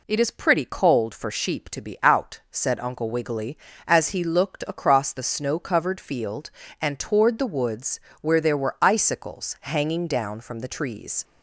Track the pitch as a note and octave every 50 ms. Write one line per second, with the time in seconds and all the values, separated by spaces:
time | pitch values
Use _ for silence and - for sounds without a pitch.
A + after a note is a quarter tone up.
0 | _ - G#3+ G#3+ A#3 - _ - - D#4+ C4+ E3+ B2 _ - - F#3+ F3 D3 A#2+
1 | A2+ A2+ - - - A2 - - - - E3 A#2 _ - - C#3 G#2 G#2+ G2 -
2 | - C#3+ C#3+ G#2 - - - - _ _ - - - C3+ B2 A#2+ B2 B2 B2+ -
3 | A#2+ A2 A#2 B2 A2+ - A#2 A2 A2 A#2 D#3 _ - - - - - - E3+ E3
4 | D#3 - - F#3 E3+ E3+ E3 F3 F#3+ G3 - _ - - - - - E3 C#3 C3+
5 | C#3 - - C3+ A#2+ - - - D3 C#3 D3+ F3 _ - F#3+ E3 D#3+ F3+ F#3+ F#3
6 | - - C#3+ B2 A2 G2+ G#2 C3+ D#3 - _ - - - - _ - D3 C#3+ -
7 | - - G#3 G#3 G#3+ A#3 A#3 A3+ C#4 A3 E3 C3+ B2 A#2 A2 A#2 - - - -
8 | _ - - _ - D#3 D#3+ D#3+ D3 D#3+ D3 C#3+ C3+ C3 - _ E3 F3+ A3 G#3+
9 | - - C3 - - - - - - - - _ - C3+ D3+ D3+ D3 D#3 E3 E3+
10 | F3 D#3+ C#3+ B2 A2 G#2 G#2 A2+ - - B2 A2+ A#2 C3 - - D#3 B2+ A2 G2+
11 | - A#2+ - - - _ _ _